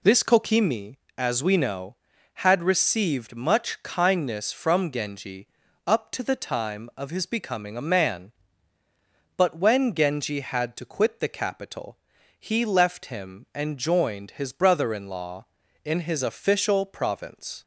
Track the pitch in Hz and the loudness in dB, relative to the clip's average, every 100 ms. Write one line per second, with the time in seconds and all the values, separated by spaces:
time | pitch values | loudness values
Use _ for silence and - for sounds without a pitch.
0 | 185 240 - 226 - 220 196 113 101 131 | 6 4 4 4 6 2 2 0 -6 -16
1 | _ - 123 123 156 190 127 95 95 - | _ -4 -2 0 2 2 2 -2 -8 -16
2 | _ _ _ - 190 190 170 185 - 226 | _ _ _ 2 4 4 4 2 0 0
3 | 190 135 113 117 131 226 - - - - | 0 -2 -6 -6 0 0 0 -10 -8 0
4 | 180 185 139 107 - - 160 180 180 123 | 2 2 -2 -4 -6 -4 0 2 0 -2
5 | 104 101 98 95 101 _ _ _ - 226 | -6 -6 -10 -12 -16 _ _ _ 0 0
6 | _ - 247 262 - 127 110 104 117 - | _ -6 -2 -2 -2 -2 -2 -6 -12 -10
7 | 139 175 170 226 - 117 104 113 147 180 | -6 -6 -4 -6 -4 -8 -6 -6 0 2
8 | 139 90 95 _ _ _ _ _ _ _ | 2 -2 -12 _ _ _ _ _ _ _
9 | _ _ _ - 180 165 196 262 254 156 | _ _ _ 2 2 4 4 4 2 2
10 | 143 147 - 143 131 127 120 - - - | 2 2 -4 -6 -4 -4 -4 -6 -16 0
11 | 220 - 151 - 101 - 101 - - - | 0 0 -6 -2 -4 -4 -12 -12 -12 -18
12 | _ _ _ _ - 220 226 185 180 - | _ _ _ _ -2 0 2 4 4 0
13 | - 113 95 95 127 - 151 139 139 175 | -10 -8 -8 -14 -12 -6 -4 -4 0 2
14 | 131 101 101 - 135 - 185 165 123 107 | 0 -4 -12 -8 -8 2 4 4 0 -2
15 | 98 92 90 92 - _ _ _ 147 170 | -6 -8 -8 -10 -14 _ _ _ -4 -4
16 | 160 151 123 - - 202 - 196 196 - | -2 -2 -4 -2 0 2 2 0 0 -2
17 | 104 101 78 82 - - | -2 -2 -8 -12 -16 -14